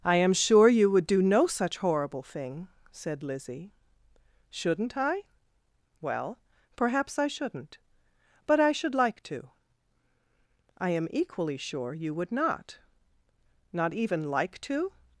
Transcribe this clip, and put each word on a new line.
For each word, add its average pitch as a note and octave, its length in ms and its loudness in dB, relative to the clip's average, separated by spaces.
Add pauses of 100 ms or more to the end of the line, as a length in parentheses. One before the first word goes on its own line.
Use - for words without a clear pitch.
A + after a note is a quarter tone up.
'I F3 120 4
am F3+ 180 6
sure G#3+ 340 8
you A3+ 220 6
would F#3+ 160 4
do F#3+ 160 2
no G3+ 240 4
such G3 320 -4
horrible C#3+ 460 -2
thing,' C#3+ 440 -10 (240)
said D3+ 300 -10
Lizzie. C#3 500 -10 (800)
'Shouldn't F3 480 -4
I? D4+ 260 -2 (760)
Well; C3+ 380 -6 (360)
perhaps C4 440 -2
I D4 80 0
shouldn't. A3 500 -8 (720)
But D4+ 120 4
I D4+ 120 4
should D4 240 -4
like B3 280 0
to!' C3+ 260 -12 (1300)
'I F3+ 100 -2
am E3 220 -2
equally E3 460 -4
sure B2+ 360 -8
you D#3 200 -6
would E3+ 180 -6
not.' - 480 -4 (920)
'Not E3+ 220 -2
even F3+ 360 -2
like C#3+ 320 -2
to? D#4 300 -4 (280)